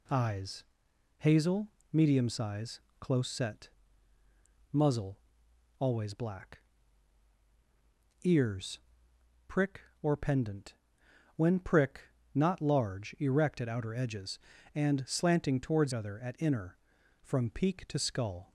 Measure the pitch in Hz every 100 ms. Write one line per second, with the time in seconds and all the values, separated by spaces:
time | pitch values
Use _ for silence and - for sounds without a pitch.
0 | - 135 113 101 95 - _ _ _ _
1 | _ _ 151 156 156 190 208 _ _ 151
2 | 156 135 120 - 107 101 113 - _ _
3 | - 127 123 - 117 107 - _ _ _
4 | _ _ _ _ _ _ _ 143 147 117
5 | 95 101 _ _ _ _ _ _ 131 117
6 | 107 101 117 95 - - _ _ _ _
7 | _ _ _ _ _ _ _ _ _ _
8 | _ _ 180 165 120 98 - - _ _
9 | _ _ _ _ - - 190 - - _
10 | 151 147 - 135 110 98 - _ _ _
11 | _ - _ - 160 185 - 170 135 -
12 | - _ _ 139 160 185 147 143 107 95
13 | 101 - 139 135 151 - 117 117 110 113
14 | 127 107 95 - - - - 151 147 139
15 | 127 - 175 170 151 131 - 156 143 123
16 | 104 104 123 - 160 127 90 - _ _
17 | _ _ - 135 117 - 190 185 - 139
18 | - - 113 87 92